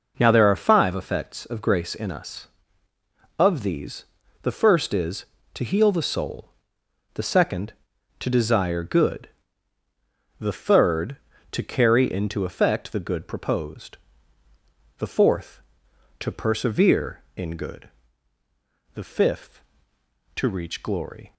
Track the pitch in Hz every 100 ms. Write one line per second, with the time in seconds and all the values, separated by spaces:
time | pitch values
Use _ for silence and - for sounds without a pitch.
0 | _ _ 120 113 104 98 - 214 101 90
1 | - 87 - - - 113 113 92 85 -
2 | 104 71 - - - _ _ _ _ _
3 | _ _ _ - 190 160 101 73 - -
4 | _ _ _ _ 127 - 220 170 - 98
5 | 82 98 - _ _ - 117 196 214 175
6 | - - 76 - - _ _ _ _ _
7 | _ - - 185 170 90 104 - _ _
8 | _ _ 131 123 110 110 90 87 87 170
9 | 127 - - _ _ _ _ _ _ _
10 | _ _ _ _ 107 - - 196 95 80
11 | 95 139 _ _ _ - 104 - 117 117
12 | 131 98 104 104 92 - 190 110 - 107
13 | 87 85 - 92 - 104 76 - - -
14 | _ _ _ _ _ _ _ _ _ _
15 | 107 - 190 90 - - _ _ _ _
16 | _ _ - - 110 110 123 110 196 92
17 | 69 - _ - 85 82 76 - - _
18 | _ _ _ _ _ _ _ _ _ -
19 | - - 180 82 - _ _ _ _ _
20 | _ _ _ - 123 92 82 - - 95
21 | 78 - -